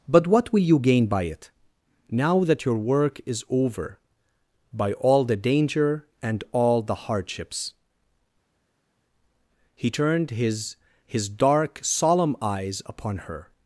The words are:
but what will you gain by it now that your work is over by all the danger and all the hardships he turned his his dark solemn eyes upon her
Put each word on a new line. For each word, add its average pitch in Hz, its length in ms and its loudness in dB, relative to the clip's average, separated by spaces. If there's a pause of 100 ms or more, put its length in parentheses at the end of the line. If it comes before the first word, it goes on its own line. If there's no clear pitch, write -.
but 165 200 4
what 226 240 4
will 208 120 4
you 160 160 6
gain 123 280 4
by 101 160 -2
it - 280 -10 (580)
now 160 340 0
that 160 220 0
your 120 120 0
work 135 480 0
is 117 240 -6
over 123 500 -2 (760)
by 104 200 -2
all 135 320 2
the 117 120 0
danger 147 720 0 (140)
and 110 300 -4
all 120 300 2
the 107 280 -6
hardships - 640 -8 (2000)
he - 160 -2
turned 156 400 0
his 110 480 -4 (300)
his 104 240 -4
dark 143 520 0
solemn 165 580 0
eyes 98 440 -4
upon - 320 -8 (140)
her 78 180 -12 (160)